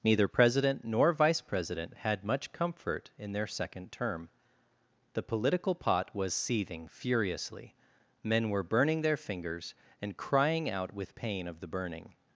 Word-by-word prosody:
Neither 110 -2 +6
President 135 +4 +5
nor 115 +9 +5
Vice 155 +1 +5
President 85 -3 -4
had 105 -3 -1
much 130 +7 -1
comfort 170 0 -3
in 105 -1 -7
their 105 +1 -1
second 90 -2 -6
term. 85 0 -4 0.8
The - - -2
political 175 - +1
pot 95 - 0
was 95 -3 -1
seething 90 -10 -1
furiously; 115 -2 -2 0.5
men 110 0 +2
were 100 -1 0
burning 140 - +3
their 155 -1 +3
fingers, 85 -7 -6 0.3
and 105 -1 -6
crying 155 +3 +3
out 95 -2 -3
with 100 -3 -8
pain 100 -6 -4
of 85 -2 -9
the 90 - -10
burning. 85 -2 -6
105 Hz, 150 wpm, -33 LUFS, 95-135 Hz, 0.8 s, Neither